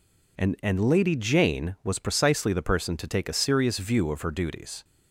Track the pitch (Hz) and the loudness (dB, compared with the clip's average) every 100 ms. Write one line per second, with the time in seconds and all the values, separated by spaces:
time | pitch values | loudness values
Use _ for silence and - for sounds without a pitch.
0 | _ _ _ - 95 - 104 92 113 175 | _ _ _ -2 0 0 0 2 4 4
1 | 180 147 104 160 135 69 82 92 95 95 | 2 0 2 2 2 0 -4 -6 -4 -4
2 | - - 147 151 110 90 - 92 - 85 | -2 2 2 2 0 0 0 -2 0 -6
3 | 78 98 - - - 139 127 107 92 120 | -2 -4 -2 -4 0 2 2 -2 0 0
4 | 78 73 85 78 82 - - - _ _ | 0 -2 -4 -2 -4 -6 -14 -16 _ _
5 | _ | _